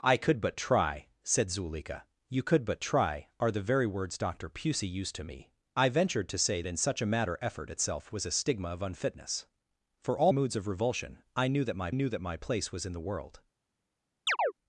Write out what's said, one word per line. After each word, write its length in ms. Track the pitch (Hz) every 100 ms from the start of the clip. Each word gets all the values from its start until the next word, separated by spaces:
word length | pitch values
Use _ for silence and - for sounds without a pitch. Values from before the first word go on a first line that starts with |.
"I 140 | 131 127
could 240 | - 135
but 160 | 92 -
try," 520 | - 120 80 71 - _
said 280 | - - 95
Zuleika. 540 | 92 85 78 - 71 - _ _
"'You 140 | 127
could 240 | - 160
but 160 | 107 87
try' 460 | - 143 92 76 - _
are 120 | 117
the 100 | 104
very 240 | 98 135
words 320 | 117 95 92 -
Doctor 320 | 95 87 87
Pusey 420 | - 160 143 95
used 220 | 90 92
to 100 | -
me. 300 | 80 67 - _ _
I 140 | - 131
ventured 380 | 139 190 113 95
to 100 | 95
say 240 | - 92
in 120 | 87 87
such 240 | - 135
a 100 | 107
matter 260 | 113 101 82
effort 280 | 117 - 76
itself 440 | - - 78 -
was 120 | 104
a 60 | 90
stigma 380 | - - 113 87
of 140 | 87
unfitness. 640 | 95 90 131 - - - - _ _ _ _ _
For 180 | - 123
all 140 | 165
moods 260 | 135 135
of 120 | 113 98
revulsion, 560 | 92 120 120 - - _
I 120 | - 131
knew 180 | 139
that 120 | 120 92
my 140 | 87
knew 180 | 131 135
that 120 | 104
my 140 | 90 82
place 360 | - 113 -
was 120 | 92
in 100 | 92
the 120 | 85 82
world. 360 | 92 69 - _ _ _ _ _ _ _ _ - 988 679 -